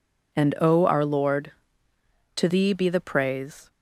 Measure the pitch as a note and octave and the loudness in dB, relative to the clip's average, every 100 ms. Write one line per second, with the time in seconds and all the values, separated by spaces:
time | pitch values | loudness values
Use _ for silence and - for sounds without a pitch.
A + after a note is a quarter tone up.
0 | _ _ _ - D3 - D#3+ E3 F3+ D3 | _ _ _ 0 0 2 2 4 4 2
1 | D3 C#3+ C#3+ C#3+ C#3+ _ _ _ _ _ | 0 0 0 -2 -6 _ _ _ _ _
2 | _ _ _ - F3+ F#3 G3 F#3+ F#3 F3 | _ _ _ -4 0 2 0 0 -2 -2
3 | - C#3+ C3+ C3+ C3+ - - _ | -2 -2 -2 -4 -10 -16 -20 _